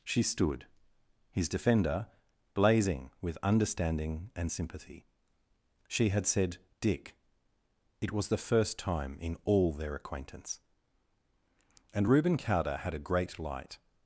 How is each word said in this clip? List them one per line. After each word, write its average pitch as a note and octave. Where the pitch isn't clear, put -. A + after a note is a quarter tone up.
She -
stood, D2
his F2
defender, G2
blazing G2
with E2+
understanding E2
and E2+
sympathy. -
She A2
had G2
said F#2
"Dick" -
it -
was G#2
the G#2+
first -
time C#2+
in E2
all F#2+
their D2
acquaintance. -
And G2+
Reuben D3+
Cowder D#2
had E2
a D#2
great F2+
light. C#2+